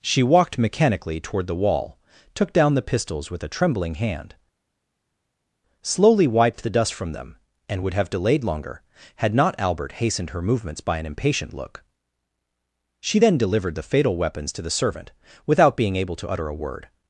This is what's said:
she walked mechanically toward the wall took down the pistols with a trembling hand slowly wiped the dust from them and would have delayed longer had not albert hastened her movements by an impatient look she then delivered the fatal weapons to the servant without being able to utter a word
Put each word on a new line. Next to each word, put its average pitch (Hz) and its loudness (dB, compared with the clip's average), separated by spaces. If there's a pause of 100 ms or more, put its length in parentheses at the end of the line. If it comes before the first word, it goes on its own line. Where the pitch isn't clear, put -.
she - 2
walked 160 4
mechanically 107 0
toward 95 -4
the 90 -4
wall 87 -2 (340)
took - 0
down 151 4
the 135 0
pistols 80 -6
with 87 -8
a 82 -8
trembling 95 -2
hand 90 -6 (1500)
slowly 202 4
wiped 113 2
the 113 -4
dust 110 2
from 85 -8
them 64 -14 (300)
and 95 -4
would 92 -2
have 95 0
delayed 110 0
longer 76 -6 (340)
had 107 0
not 143 2
albert 85 -4
hastened 95 -4
her 85 -8
movements 101 -2
by 82 -2
an 80 -6
impatient 76 -4
look - -12 (1120)
she - 2
then 208 6
delivered 95 0
the 78 -6
fatal 131 2
weapons 78 -4
to - -10
the 80 -6
servant 95 -4 (340)
without 151 6
being 98 0
able 92 -2
to - -10
utter 80 -4
a 76 -6
word 76 -8 (240)